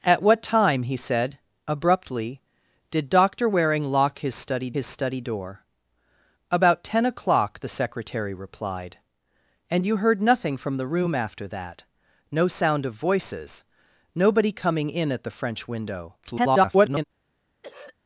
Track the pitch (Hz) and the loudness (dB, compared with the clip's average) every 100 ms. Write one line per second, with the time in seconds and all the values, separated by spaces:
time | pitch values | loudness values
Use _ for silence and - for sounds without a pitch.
0 | 185 175 202 220 - 226 196 135 120 127 | 4 4 4 2 2 4 4 2 -2 -4
1 | - 120 127 - _ _ - 147 170 180 | -2 0 0 -6 _ _ -6 0 2 2
2 | - 127 113 135 _ _ _ _ _ 160 | 0 -6 -6 -10 _ _ _ _ _ -4
3 | 135 185 190 - 233 190 160 151 143 135 | 2 4 4 2 0 2 2 0 0 2
4 | 139 - 143 - - 127 127 131 123 - | 2 0 -6 -6 -4 -4 -2 -4 -6 -4
5 | 131 131 123 107 92 98 _ _ _ _ | -4 -4 -6 -6 -8 -14 _ _ _ _
6 | _ _ _ _ _ 175 180 170 - 226 | _ _ _ _ _ 4 4 4 0 0
7 | 247 - - 139 104 - 127 - 123 123 | 0 -2 2 2 2 -4 -10 -4 -4 -4
8 | 107 117 104 92 95 - 104 92 90 - | -6 -4 -4 -8 -12 -8 -6 -6 -10 -16
9 | _ _ _ _ _ _ _ 180 185 214 | _ _ _ _ _ _ _ -2 0 0
10 | 220 214 220 247 160 135 151 135 131 170 | 2 2 2 2 0 -4 -4 -4 -2 -2
11 | 175 139 110 - 101 98 87 87 _ _ | 0 -2 -4 -8 -10 -8 -10 -14 _ _
12 | _ _ _ 147 180 - 165 147 131 110 | _ _ _ 0 0 0 0 0 -4 -4
13 | 160 196 - 90 76 - _ _ _ _ | -2 -2 -2 -12 -12 -18 _ _ _ _
14 | _ 165 196 214 214 196 180 160 151 170 | _ 2 2 4 0 0 -2 0 -2 -2
15 | 156 123 113 - 127 107 - 113 107 92 | -2 -2 -6 -6 -6 -6 -8 -8 -6 -8
16 | 85 _ - 120 240 135 190 185 202 139 | -10 _ -10 -2 2 4 4 4 4 2
17 | 151 _ _ _ _ _ - - - _ | -4 _ _ _ _ _ -20 -20 -20 _